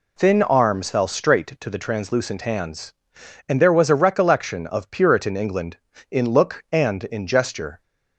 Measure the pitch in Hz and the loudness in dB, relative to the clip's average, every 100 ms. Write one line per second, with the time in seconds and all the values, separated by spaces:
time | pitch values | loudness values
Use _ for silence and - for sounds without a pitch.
0 | _ _ 185 208 - 131 113 95 92 110 | _ _ 2 2 2 2 2 0 -2 -2
1 | 95 - 156 120 - - 113 98 - 110 | -2 -2 2 0 0 -12 -10 -8 -6 -6
2 | 101 120 - 101 120 107 85 80 - _ | -2 -4 -4 -8 -6 -6 -6 -10 -18 _
3 | _ _ - - - 135 180 170 160 143 | _ _ -20 -20 -4 2 4 4 4 4
4 | 185 190 175 147 - 92 80 107 - - | 2 2 2 2 0 -8 -6 -6 -6 0
5 | 185 113 107 98 107 90 85 - _ - | 4 4 0 -4 -4 -4 -6 -12 _ -20
6 | _ 135 120 120 180 - _ 160 127 95 | _ -2 2 2 2 -4 _ -2 0 -4
7 | 104 107 95 127 127 - 76 76 _ _ | -8 -8 0 0 0 -8 -12 -12 _ _
8 | _ | _